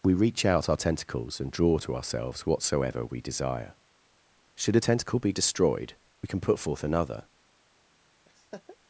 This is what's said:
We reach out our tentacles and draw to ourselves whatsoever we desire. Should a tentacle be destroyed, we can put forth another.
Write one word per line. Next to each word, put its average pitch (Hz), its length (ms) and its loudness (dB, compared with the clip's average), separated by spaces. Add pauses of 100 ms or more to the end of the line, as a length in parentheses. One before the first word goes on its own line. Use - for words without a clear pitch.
We 92 120 6
reach 110 300 2
out 87 220 4
our 78 100 2
tentacles 65 600 -4
and 67 120 -4
draw 82 260 4
to - 160 -4
ourselves 62 520 -6
whatsoever 65 580 -2
we 60 160 -8
desire. 62 540 -6 (800)
Should 107 200 0
a 117 40 8
tentacle 117 400 2
be 101 140 0
destroyed, 71 640 0 (280)
we - 60 -10
can 98 100 -2
put 107 200 2
forth 73 260 -4
another. 73 440 -2 (1600)